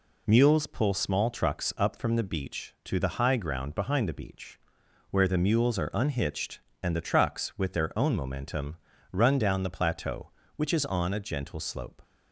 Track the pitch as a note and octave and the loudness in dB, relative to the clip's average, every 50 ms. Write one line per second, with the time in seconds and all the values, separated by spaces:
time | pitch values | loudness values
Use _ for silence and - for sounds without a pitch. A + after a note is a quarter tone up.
0 | _ _ _ _ _ - G#2+ A#2+ C3+ D3 D#3 D#3 D3+ - - - A2+ G2+ F#2+ - | _ _ _ _ _ 6 8 8 8 8 6 4 0 -4 -2 0 0 0 0 0
1 | - - G2 F#2+ A2 A#2+ - - - D2+ D2 - - - - - G2+ G#2+ - - | -2 0 0 0 0 -2 -2 -2 -2 -2 -2 -2 -6 -8 -2 0 -2 -2 -2 -2
2 | - A2+ A#2 A#2 G#2+ F#2+ - D2+ C2+ - - - - - _ _ _ - - F2+ | -2 0 0 0 0 -2 -4 -6 -6 -6 -10 -12 -12 -14 _ _ _ -4 -2 0
3 | F#2+ F2+ - - A#2+ B2+ C3+ A#2+ F2+ D#2+ C2+ C2 C2+ D2 - - G2+ B2 C#3+ C#3+ | 0 0 0 0 0 0 0 0 -2 -2 -2 -2 -4 -4 -4 -4 -2 -2 0 0
4 | A2+ E2+ D2 - B1 - - - - - - _ _ _ _ _ _ _ _ _ | 0 -2 -4 -6 -10 -12 -12 -16 -18 -18 -18 _ _ _ _ _ _ _ _ _
5 | _ _ - G2 F#2+ F2+ F#2 F2 F2+ G2+ A2 A#2 A#2+ B2 G#2+ G2+ D2+ - - G2 | _ _ 2 4 4 4 4 2 4 4 4 4 2 2 0 0 -2 -2 0 0
6 | B2 D3+ B2 A#2+ F2+ D2+ - - - - - - _ _ _ _ - F2 E2+ E2 | -2 0 0 0 -2 -2 -2 -4 -8 -8 -10 -16 _ _ _ _ -2 -2 -2 -2
7 | - - - D#3 G#2+ D2+ - - - - - - G2 F2+ - E2+ D#2+ D#2+ - G#2 | -2 2 2 2 2 2 0 -6 -8 -8 -4 -2 -4 0 0 0 -2 0 0 0
8 | C3 D#3+ B2+ E2+ C2+ C2 C2+ C2+ C2+ - - D2+ C#2+ C#2+ D#2+ - _ _ _ _ | 0 0 0 -2 -2 -4 -6 -8 -8 -6 -6 -4 -4 -6 -8 -12 _ _ _ _
9 | _ _ - F2+ A2 C3 C#3+ C3+ A2 G2 F#2+ F#2+ F#2 F#2 - - F2+ E2 E2+ - | _ _ 2 4 4 4 4 4 2 2 2 0 -2 -4 -2 0 0 0 0 -2
10 | - D2 A#1+ A1 - - _ _ _ _ _ - D3 - - D3+ - - F#2+ F2+ | -6 -6 -6 -6 -10 -16 _ _ _ _ _ -6 -2 -2 0 -2 -2 0 0 0
11 | F2 F2+ G2 G#2+ G2+ - D#2 C#2+ C#2 - - D#2+ - - - C2 B1 - - - | 0 0 -2 -4 -4 -4 -4 -4 -4 -4 -6 -8 -6 -6 -6 -6 -8 -8 -12 -18
12 | - _ _ _ _ _ | -20 _ _ _ _ _